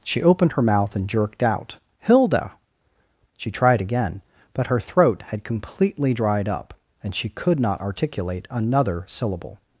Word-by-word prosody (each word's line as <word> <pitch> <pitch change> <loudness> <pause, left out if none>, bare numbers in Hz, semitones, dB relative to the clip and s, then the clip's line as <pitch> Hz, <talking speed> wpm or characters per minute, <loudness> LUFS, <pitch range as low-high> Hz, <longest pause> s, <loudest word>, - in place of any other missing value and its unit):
She - - -1
opened 175 -1 +5
her 140 - 0
mouth 105 -2 +2
and 95 -2 -2
jerked 105 0 -2
out - - -1 0.2
"Hilda!" 250 +2 +4 0.8
She 115 - -6
tried 125 +2 +4
again, 100 0 -3 0.3
but 130 -2 -2
her 125 -1 +1
throat 175 - +3
had 105 -1 -7
completely 135 - -1
dried 105 -3 0
up, 105 - -6 0.3
and 100 -3 -6
she 110 - -1
could 175 - 0
not 100 -6 -1
articulate 100 - -5
another 115 -7 0
syllable. 100 -6 -5
110 Hz, 155 wpm, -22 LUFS, 100-135 Hz, 0.8 s, opened